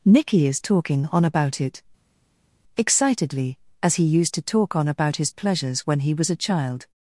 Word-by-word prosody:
Nicky 205 Hz, -, +6 dB
is 135 Hz, +1 st, -1 dB
talking 155 Hz, -8 st, 0 dB
on 175 Hz, -1 st, +3 dB
about 150 Hz, -4 st, 0 dB
it, 135 Hz, -1 st, -6 dB, 0.9 s
excitedly, 165 Hz, -, +1 dB, 0.3 s
as 175 Hz, -3 st, +4 dB
he 170 Hz, -, +2 dB
used 160 Hz, 0 st, +2 dB
to 170 Hz, -, -3 dB
talk 215 Hz, +4 st, 0 dB
on 155 Hz, -3 st, 0 dB
about 150 Hz, 0 st, -1 dB
his 150 Hz, -3 st, -1 dB
pleasures 150 Hz, -10 st, -2 dB
when 150 Hz, -2 st, -1 dB
he 150 Hz, +2 st, -1 dB
was 165 Hz, +2 st, 0 dB
a 175 Hz, -, 0 dB
child. 135 Hz, -, -3 dB
155 Hz, 180 wpm, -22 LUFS, 145-180 Hz, 0.9 s, Nicky